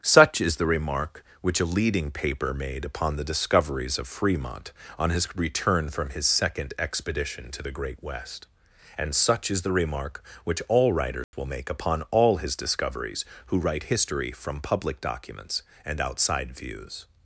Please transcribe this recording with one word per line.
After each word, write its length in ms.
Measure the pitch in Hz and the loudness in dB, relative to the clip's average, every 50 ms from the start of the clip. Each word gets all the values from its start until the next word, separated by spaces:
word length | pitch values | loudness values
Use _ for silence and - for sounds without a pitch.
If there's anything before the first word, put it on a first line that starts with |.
Such 400 | - - - 160 156 151 - - | 2 10 10 10 10 10 6 0
is 140 | 92 82 78 | 0 0 2
the 100 | - 87 | 2 2
remark 580 | 80 80 76 78 76 69 69 76 - _ - - - - - | 2 2 0 0 -2 -2 -2 -2 -4 _ -18 -20 -20 -20 -2
which 180 | - 92 90 - | -2 0 2 2
a 60 | 90 | 0
leading 440 | 82 85 101 113 113 98 92 78 71 | 2 2 2 4 4 2 2 -2 -2
paper 440 | 67 - - 73 69 - 67 65 67 | -4 -2 -2 -2 -2 -2 -2 -4 -2
made 320 | 69 69 67 65 69 69 | -4 -4 -4 -4 -6 -6
upon 320 | 69 - - 82 78 73 | -8 -4 -2 0 0 0
the 60 | 73 73 | -2 -4
discoveries 760 | 73 78 - - - - 90 78 76 69 65 62 64 - - | -2 -2 -2 0 6 6 4 4 4 -2 -4 -2 -2 -4 -4
of 80 | 60 | -6
Fremont, 640 | - - - 101 98 92 76 65 60 50 50 - - - - - - - | -8 -4 0 2 2 2 2 0 -4 -8 -10 -12 -14 -16 -16 -18 -16 -4
on 140 | - 80 82 | 0 2 2
his 160 | 85 87 85 - - | 2 2 0 -2 -2
return 540 | - 85 80 - - - 107 92 85 78 73 | -2 -2 -2 -2 0 2 4 4 4 2 0
from 200 | - - 73 69 | -2 -4 -4 -4
his 180 | 71 80 73 | -4 -2 0
second 460 | - - - - - - - 80 71 - - | 2 2 2 0 0 -2 -4 -6 -6 -4 -6
expedition 720 | 82 80 - - - 85 78 73 71 - - - 64 62 | -4 -4 -4 -6 -6 -4 -2 -2 -4 -4 -6 -10 -12 -12
to 100 | - - | -10 -8
the 100 | 71 71 | -8 -6
great 300 | 67 71 69 65 64 - | -6 -4 -6 -6 -6 -8
West; 460 | - 71 67 62 - - - - - _ _ _ _ _ _ - - - - | -8 -8 -8 -8 -10 -10 -14 -14 -16 _ _ _ _ _ _ -20 -20 -12 -6
and 180 | - - 76 69 | -4 -4 0 2
such 360 | - - - 117 110 - - | 2 4 4 4 2 2 -2
is 100 | 101 92 | -2 0
the 100 | 85 98 | 0 2
remark 540 | 92 87 85 78 73 69 69 69 - - - - - - - | 2 2 2 2 -2 -4 -4 -6 -8 -12 -16 -16 -20 -8 -4
which 200 | - - - - | -2 -2 -2 0
all 240 | - 110 123 131 123 | 4 4 6 6 6
writers 460 | 90 80 67 64 58 62 60 _ - | 4 2 0 -2 -4 -6 -8 _ -8
will 80 | 67 69 | -8 -6
make 240 | 67 67 62 67 - | -4 -6 -6 -6 -6
upon 320 | 76 - - 82 80 80 - - | -8 -4 0 0 0 0 -2 2
all 280 | - 113 117 117 101 | 4 6 6 6 6
his 180 | 90 92 82 - | 2 0 -4 -4
discoveries 680 | - - - - - - 65 64 62 60 53 50 - - - - - - | -4 -2 -2 -2 -2 -2 -4 -4 -6 -8 -6 -8 -10 -10 -12 -14 -20 -6
who 120 | - - 92 | -2 0 0
write 240 | 82 85 78 76 - | 2 0 -2 -2 -2
history 480 | - 120 110 - - 73 69 64 62 | -2 0 0 0 0 -2 -4 -4 -4
from 280 | 62 - - - 71 73 | -8 -8 -8 -8 -6 -6
public 420 | 71 - 104 95 - 78 67 - | -2 -2 -2 0 0 -4 -4 -4
documents 600 | - 67 57 57 - - 53 50 50 - - - - _ - - - | -6 -6 -6 -6 -10 -14 -14 -14 -10 -8 -8 -8 -8 _ -20 -12 -8
and 160 | 71 76 71 | -6 -4 -2
outside 560 | 65 67 65 - - - 80 67 65 62 64 | -2 -4 0 -2 0 0 0 -2 -4 -6 -10
views. 480 | - 65 60 53 50 50 50 - - - _ _ _ _ | -12 -10 -10 -10 -12 -12 -12 -14 -14 -16 _ _ _ _